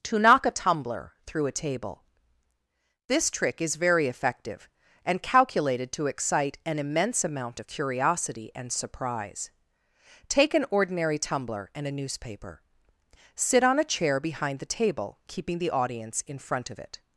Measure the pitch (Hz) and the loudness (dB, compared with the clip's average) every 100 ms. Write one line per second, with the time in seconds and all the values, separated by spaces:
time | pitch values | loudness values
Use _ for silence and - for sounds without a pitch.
0 | - 214 220 262 254 - 190 165 120 107 | 0 4 8 8 6 2 2 2 0 -6
1 | 64 _ - 160 139 - 147 127 104 - | -8 _ -6 -2 -2 -2 -4 -4 -6 -10
2 | _ _ _ _ _ _ _ _ _ _ | _ _ _ _ _ _ _ _ _ _
3 | - 285 - - 143 - 165 156 175 170 | 0 0 0 0 -2 0 -4 0 4 4
4 | 139 - 131 - 117 - - _ _ _ | 2 0 -2 -2 -10 -12 -16 _ _ _
5 | - 180 - 262 254 190 143 123 127 - | -4 -2 4 4 6 2 0 0 -4 -2
6 | 143 - - 165 143 - - 143 143 151 | -2 -2 0 0 0 -4 -6 -4 0 0
7 | 208 - 170 143 120 113 107 - 139 127 | 0 0 -2 -4 -6 -8 -12 -4 -2 2
8 | 143 170 - 117 110 - 123 - 131 - | 2 2 -4 -8 -12 -12 -6 -6 -6 -6
9 | 127 117 101 - - _ _ _ _ _ | -4 -4 -6 -10 -14 _ _ _ _ _
10 | - - _ 277 302 320 - 202 185 180 | -20 -20 _ 4 4 4 2 2 2 2
11 | 160 151 - 147 120 104 95 147 143 139 | 0 0 0 -2 -2 -8 -8 -8 -6 -4
12 | 135 - 120 104 101 78 _ _ _ _ | -6 -8 -10 -12 -12 -16 _ _ _ _
13 | _ - - - - 247 254 269 311 - | _ -20 -20 -6 2 4 6 4 0 0
14 | 160 135 160 139 147 135 - - 226 143 | 2 2 -2 -4 -4 -4 -8 0 0 0
15 | 101 - - - 180 175 170 135 127 117 | -6 -10 -12 -8 -6 -2 0 0 -2 -4
16 | 110 - - 139 - 131 - 110 - - | -8 -8 -8 -12 -4 -4 -4 -14 -14 -18
17 | _ | _